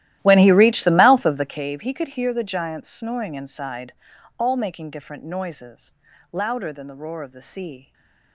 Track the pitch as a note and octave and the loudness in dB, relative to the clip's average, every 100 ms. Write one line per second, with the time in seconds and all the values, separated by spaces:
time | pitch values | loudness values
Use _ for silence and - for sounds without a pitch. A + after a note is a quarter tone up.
0 | _ _ G3 G3 F#3+ F#3 A3+ - F3+ E3+ | _ _ 6 8 8 8 6 4 2 6
1 | A3 C4+ E3+ C#3+ C#3 - C#3+ D3 A#3 C4+ | 6 6 2 -2 -6 -6 -8 -8 -8 -8
2 | E4 B3+ B3 A#3 G#3 F#3 E3 D#3+ - - | -8 -4 -4 -4 -6 -6 -6 -8 -8 -8
3 | A3+ A#3+ G3 C#3+ C3+ - C#3 B2 B2+ _ | -8 -8 -8 -10 -10 -10 -10 -10 -14 _
4 | _ _ _ _ A#3+ C4 G#3 - D#3 C#3+ | _ _ _ _ -4 -2 -6 -8 -14 -14
5 | - D3 D#3+ F#3 F#3 D3 B2 A#2 - _ | -14 -16 -10 -8 -8 -12 -18 -20 -20 _
6 | _ _ _ F3 G#3 B3 F3 C#3+ C#3 C3+ | _ _ _ -8 -6 -6 -8 -10 -16 -14
7 | D#3 E3 C#3 C3 - G3 F3+ C3 C3+ _ | -12 -10 -12 -14 -14 -12 -12 -14 _ _
8 | _ _ _ | _ _ _